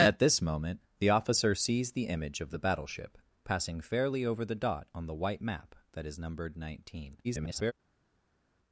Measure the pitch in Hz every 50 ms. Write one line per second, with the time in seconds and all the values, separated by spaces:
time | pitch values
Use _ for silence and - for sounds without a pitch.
0 | - 104 - - 123 156 - - 90 80 78 76 78 85 92 - _ _ _ _
1 | 101 101 104 110 - - 120 - - 107 98 - - - 117 120 127 123 - 127
2 | 120 - 90 80 78 73 73 - 80 67 85 78 80 95 90 78 73 - - -
3 | - - _ - _ _ _ _ _ - 95 92 - - 85 80 - - 113 120
4 | 131 139 135 131 123 117 113 110 117 98 113 104 123 117 82 73 - _ - 85
5 | 85 80 80 78 87 98 104 - 101 113 98 76 - - - - _ _ - 80
6 | 78 76 76 82 82 82 82 78 82 82 78 82 80 78 76 - - - - 82
7 | 73 69 69 - _ 120 120 143 156 82 - - 107 117 - _ _ _ _ _
8 | _ _ _ _ _ _ _ _ _ _ _ _ _ _